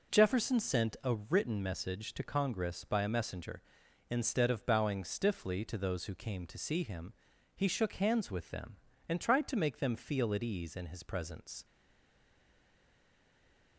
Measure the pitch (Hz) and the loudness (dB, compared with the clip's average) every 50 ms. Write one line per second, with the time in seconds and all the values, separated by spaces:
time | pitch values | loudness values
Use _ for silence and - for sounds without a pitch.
0 | _ _ - 208 214 208 - 240 - - 262 233 - - - 120 113 110 - - | _ _ 8 8 8 8 6 2 2 2 2 0 2 2 2 2 2 2 0 -2
1 | - 127 120 107 104 113 151 202 - - 110 101 95 95 95 - - 95 92 98 | 0 0 0 0 0 2 2 2 2 2 -2 0 0 -2 -2 -2 -2 -4 -4 -4
2 | 110 - - - 123 - - 147 143 135 110 95 87 87 87 - - _ 107 101 | -6 -8 -6 -8 -8 -2 0 0 0 0 0 0 -2 -2 -2 -6 -4 _ 0 0
3 | 101 104 113 117 110 - - 92 85 - - - _ _ - - _ - _ _ | 2 2 0 0 -2 -2 -6 -8 -8 -8 -10 -10 _ _ -20 -20 _ -20 _ _
4 | _ _ 120 120 110 - - 131 120 120 123 107 - - 113 110 107 104 101 98 | _ _ -2 0 0 0 2 2 4 4 2 0 2 2 2 4 4 2 0 -2
5 | 92 - - - - 202 196 - - 95 90 95 110 - - 95 95 92 90 87 | -4 -6 -4 0 0 0 0 0 -4 -2 -2 -2 -2 -4 -4 -2 0 0 0 -2
6 | - - 95 - - 113 101 92 87 - - - - - 147 180 160 110 95 82 | -4 -6 -8 -6 -6 -6 -4 -4 -6 -8 -8 -8 -4 -2 -2 -2 -2 -4 -6 -8
7 | 82 87 - _ _ _ _ _ _ _ _ - 196 190 - - 226 208 - - | -8 -10 -12 _ _ _ _ _ _ _ _ 0 0 0 2 0 0 -2 0 0
8 | 196 214 240 233 185 - 95 87 - - - 85 - - - - - - _ _ | 0 2 2 2 0 -2 -4 -6 -4 -6 -8 -8 -8 -10 -16 -20 -20 -20 _ _
9 | _ - 165 170 - - 247 294 285 - - 214 165 147 - - 147 127 117 - | _ -4 -4 -2 4 4 4 4 4 0 0 2 2 0 0 0 0 0 0 -2
10 | - - 147 131 123 107 104 101 117 120 104 90 85 82 - 92 87 82 87 87 | -2 -2 2 2 2 2 2 0 0 -2 -2 -2 -4 -4 -4 -6 -6 -6 -8 -10
11 | - - - 92 82 82 82 - - - - - - _ _ _ _ _ _ _ | -8 -4 -4 -4 -2 -4 -8 -10 -12 -12 -14 -14 -14 _ _ _ _ _ _ _
12 | _ _ _ _ _ _ _ _ _ _ _ _ _ _ _ _ _ _ _ _ | _ _ _ _ _ _ _ _ _ _ _ _ _ _ _ _ _ _ _ _
13 | _ _ _ _ _ _ _ _ _ _ _ _ _ _ _ | _ _ _ _ _ _ _ _ _ _ _ _ _ _ _